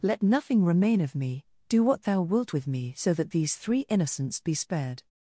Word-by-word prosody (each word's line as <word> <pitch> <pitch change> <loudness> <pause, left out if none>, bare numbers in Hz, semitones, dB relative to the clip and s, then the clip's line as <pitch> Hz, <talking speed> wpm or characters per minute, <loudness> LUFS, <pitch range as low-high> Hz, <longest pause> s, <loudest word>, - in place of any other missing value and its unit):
Let 210 +2 0
nothing 235 0 +3
remain 185 +4 +4
of 140 -4 -4
me: 135 -1 -5 0.2
Do 230 0 +4
what 270 +2 +2
Thou 195 -3 +1
wilt 215 +4 -1
with 145 -2 -3
me, 125 -2 -5
so 180 +2 +1
that 165 +3 -3
these 160 -4 0
three 235 +4 -1
innocents 145 - -1
be 165 - -2
spared." 140 -5 -4
175 Hz, 205 wpm, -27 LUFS, 140-215 Hz, 0.2 s, remain